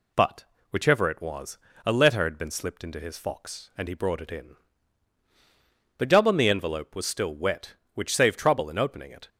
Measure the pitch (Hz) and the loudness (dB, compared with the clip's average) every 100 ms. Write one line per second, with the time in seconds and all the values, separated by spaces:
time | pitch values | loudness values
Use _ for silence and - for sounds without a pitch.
0 | _ - 104 - _ _ _ 98 - 131 | _ 2 2 0 _ _ _ -2 2 2
1 | 87 80 82 73 67 - _ - - 117 | 2 -2 -10 -10 -12 -18 _ -6 -2 4
2 | 147 110 82 78 80 - 90 - 85 78 | 4 4 -2 -2 -8 -6 -8 -8 -12 -10
3 | 82 - - - - - - - 87 90 | -12 -8 -10 -10 -14 -16 -14 -10 -8 -4
4 | 95 85 82 82 69 69 _ _ _ _ | -4 -4 -8 -12 -14 -20 _ _ _ _
5 | _ _ _ _ _ _ _ _ _ _ | _ _ _ _ _ _ _ _ _ _
6 | 127 185 220 180 110 98 85 78 76 95 | 4 6 6 4 4 2 0 -4 -6 -8
7 | - - 92 73 92 87 - _ _ - | -8 -4 -6 -2 -2 -4 -10 _ _ -8
8 | 101 - 123 - 151 143 76 80 135 - | -4 2 2 4 0 0 -2 -2 -4 -4
9 | 67 - - | -18 -20 -20